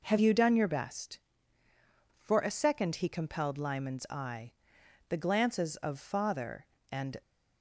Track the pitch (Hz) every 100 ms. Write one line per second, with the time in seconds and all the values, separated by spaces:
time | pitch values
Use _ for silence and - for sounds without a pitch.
0 | - 214 220 214 233 226 202 147 127 -
1 | - - _ _ _ _ _ _ _ _
2 | _ _ - 214 202 - 294 294 175 -
3 | 180 - 160 - 147 143 147 135 135 131
4 | - 143 127 117 120 _ _ _ - _
5 | _ 170 170 208 240 208 165 - 147 139
6 | - 202 214 147 117 - _ _ _ 135
7 | 135 127 _ _ _ _